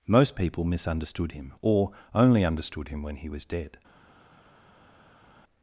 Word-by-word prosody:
Most 130 +6 +6
people 85 -5 -2
misunderstood 85 -1 -3
him, 70 -2 -14
or 100 -3 +3 0.2
only 115 -2 +7
understood 80 -3 -2
him 75 0 -9
when 75 -1 -9
he 80 - -11
was 75 0 -7
dead. 85 -2 -8
85 Hz, 130 wpm, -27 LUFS, 75-100 Hz, 0.2 s, only